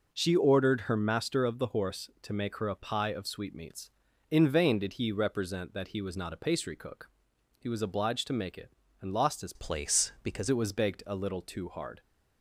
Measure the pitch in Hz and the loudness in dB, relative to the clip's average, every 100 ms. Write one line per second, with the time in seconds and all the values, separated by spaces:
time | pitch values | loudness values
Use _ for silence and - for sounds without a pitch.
0 | _ - 170 170 139 135 131 127 - 110 | _ -2 2 6 8 8 6 2 2 2
1 | 107 117 - 135 123 120 123 113 95 - | 2 0 0 0 0 0 -2 0 -2 -4
2 | - _ - 104 101 - 107 95 - 107 | -14 _ -6 -4 -4 -4 -4 -4 -4 -2
3 | 107 98 101 - 101 - 82 - - _ | -2 -4 -8 -8 -8 -8 -14 -14 -18 _
4 | _ _ _ 156 156 151 175 107 98 - | _ _ _ 6 6 6 4 2 0 -2
5 | 117 101 104 - 90 95 90 98 92 107 | -2 2 0 0 -4 -4 -6 -8 -6 -6
6 | 95 90 87 82 - 165 - 78 - - | -4 -4 -6 -4 -2 -2 -4 -10 -12 -14
7 | - _ _ _ _ _ 120 117 107 101 | -18 _ _ _ _ _ -6 -2 -2 0
8 | 107 123 - 127 90 - - _ _ _ | 0 0 -2 -2 -2 -8 -18 _ _ _
9 | 95 104 143 - 92 - - 80 73 - | -4 2 2 0 -10 -12 -4 -4 2 2
10 | - - - - 104 123 107 101 104 87 | 0 -4 -6 -4 0 2 0 2 0 0
11 | - 98 98 92 - - 87 - 65 - | -8 -4 -4 -6 -8 -8 -8 -8 -10 -12
12 | _ _ _ _ | _ _ _ _